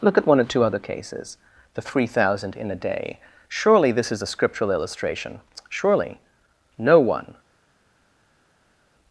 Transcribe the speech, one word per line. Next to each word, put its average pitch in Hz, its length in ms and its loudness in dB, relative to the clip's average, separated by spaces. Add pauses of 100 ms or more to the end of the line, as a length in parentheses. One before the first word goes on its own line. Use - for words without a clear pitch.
Look 202 140 4
at 208 80 2
one 143 140 6
or 123 40 2
two 120 200 0
other 104 160 0
cases - 580 -12 (380)
the 113 60 -8
three 123 260 -2
thousand 101 480 0
in 110 160 -8
a 95 40 -6
day. - 440 -8 (300)
Surely 190 420 4
this 113 200 -2
is 104 120 -4
a 98 40 -6
scriptural - 460 -2
illustration. 85 680 -6 (280)
Surely 165 520 0 (580)
no 147 220 6
one 104 340 0 (1800)